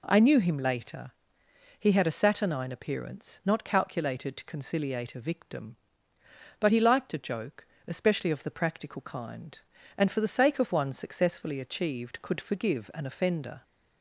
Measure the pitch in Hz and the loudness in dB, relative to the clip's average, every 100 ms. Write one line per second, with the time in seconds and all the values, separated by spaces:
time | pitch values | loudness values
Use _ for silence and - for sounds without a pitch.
0 | - 202 233 294 175 147 131 123 - 135 | 6 6 8 6 4 0 0 -2 -6 -14
1 | 127 _ _ _ _ _ _ _ 208 196 | -14 _ _ _ _ _ _ _ 2 4
2 | 165 - 208 208 196 139 127 127 - 131 | 2 2 2 2 -2 -2 -6 -8 -6 -6
3 | 120 - - - 185 208 - 196 - - | -6 -12 -14 -6 0 0 2 0 2 -2
4 | 151 131 139 - - 151 - 160 143 123 | -2 -4 -6 -8 -10 -8 -4 -4 -2 -4
5 | 120 131 120 170 _ 120 110 120 _ _ | -6 -8 -6 -6 _ -12 -12 -16 _ _
6 | _ _ _ - - _ 208 226 226 262 | _ _ _ -20 -20 _ 4 6 6 4
7 | - 151 - 117 120 - _ _ - 170 | 0 -10 -6 -6 -8 -14 _ _ -10 0
8 | 214 208 175 147 156 - 160 - - - | 2 2 0 -2 -4 -2 -2 -2 -10 -10
9 | - 131 113 113 147 - _ _ - - | -10 -10 -10 -12 -14 -18 _ _ -20 0
10 | 196 - 214 - 269 294 247 165 139 131 | 0 2 -2 4 2 4 0 0 0 -4
11 | - - 175 - 165 139 131 - 170 127 | -10 0 0 0 -6 -6 -6 -4 -4 -4
12 | 123 - - 185 - 196 220 135 104 - | -8 -12 -6 -6 -4 -2 0 0 -4 -8
13 | 135 - 185 170 113 151 _ _ _ _ | -8 -2 0 0 -6 -12 _ _ _ _